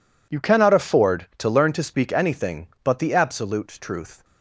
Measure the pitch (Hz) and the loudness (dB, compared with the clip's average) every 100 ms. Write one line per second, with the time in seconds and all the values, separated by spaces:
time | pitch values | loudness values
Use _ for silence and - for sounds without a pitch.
0 | _ _ _ 147 - 226 208 190 - 147 | _ _ _ -6 2 4 6 4 4 2
1 | 98 87 - - 110 120 156 156 147 139 | 2 0 -8 -6 0 2 2 -2 -4 -4
2 | 123 110 180 131 95 76 87 _ 135 127 | -2 -2 -2 -4 -6 -8 -14 _ -4 -2
3 | 160 160 165 - 104 107 - - - 87 | 0 0 0 -4 -6 -6 -8 -16 -10 -10
4 | 80 - _ _ | -10 -20 _ _